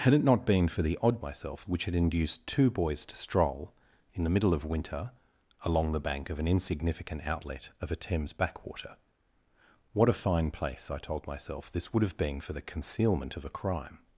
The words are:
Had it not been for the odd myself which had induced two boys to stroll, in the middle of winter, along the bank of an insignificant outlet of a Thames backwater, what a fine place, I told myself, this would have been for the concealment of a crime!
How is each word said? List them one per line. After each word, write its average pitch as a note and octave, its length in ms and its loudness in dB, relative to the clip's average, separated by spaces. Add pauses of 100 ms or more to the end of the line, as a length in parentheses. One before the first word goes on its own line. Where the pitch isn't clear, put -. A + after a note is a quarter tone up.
Had B2+ 140 6
it D3 80 4
not B2+ 240 6
been F#2 200 6
for - 140 0
the D#2+ 220 2
odd A#2 180 2
myself C#2+ 440 -8
which F2+ 180 -2
had E2+ 100 -2
induced E2 500 2
two C3+ 240 4
boys E2 380 -2
to - 100 -12
stroll, D2 560 0 (400)
in F2+ 100 -4
the E2 60 2
middle G2 240 4
of D#2 100 2
winter, D#2 500 -4 (520)
along D#2+ 280 2
the D2 140 -2
bank C#2 220 -6
of D2 100 -4
an D#2 80 0
insignificant E2 800 -2
outlet D2 440 -6 (100)
of D2 100 -6
a E2 40 0
Thames D#2 360 -4
backwater, - 680 -6 (1000)
what A2 120 6
a A#2+ 140 2
fine E2 300 2
place, - 400 -6
I C#2+ 80 -6
told - 280 -6
myself, C#2+ 440 -10
this - 200 -4
would A2 120 2
have F#2+ 160 -2
been C#2+ 200 0
for - 140 -8
the D2 80 -6
concealment D#2+ 760 0
of C#2+ 120 -8
a - 80 -10
crime! E2+ 460 -4 (160)